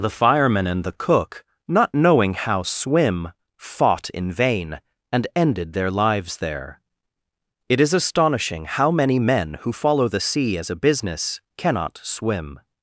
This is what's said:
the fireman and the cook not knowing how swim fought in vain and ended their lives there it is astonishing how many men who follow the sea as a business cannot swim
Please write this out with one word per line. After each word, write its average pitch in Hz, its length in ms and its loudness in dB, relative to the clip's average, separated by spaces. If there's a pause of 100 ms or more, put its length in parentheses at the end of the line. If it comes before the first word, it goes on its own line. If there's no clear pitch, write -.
the 107 80 -2
fireman 120 560 4
and 90 180 -2
the 87 100 -4
cook - 520 0 (220)
not 196 260 2
knowing 143 400 4
how 98 300 -2
swim 101 720 0 (220)
fought - 540 0
in 90 220 -4
vain 90 480 -2 (320)
and 123 240 -2
ended 98 380 0
their 92 180 0
lives 101 460 0
there 73 440 -8 (880)
it 123 120 2
is 147 120 4
astonishing 147 760 0
how 147 260 0
many 135 260 2
men 110 440 0
who 120 100 -4
follow 147 340 2
the 98 140 -2
sea 123 360 -2
as 82 140 -6
a 87 60 -4
business 107 640 -2 (160)
cannot 107 440 -2
swim 82 600 -6 (220)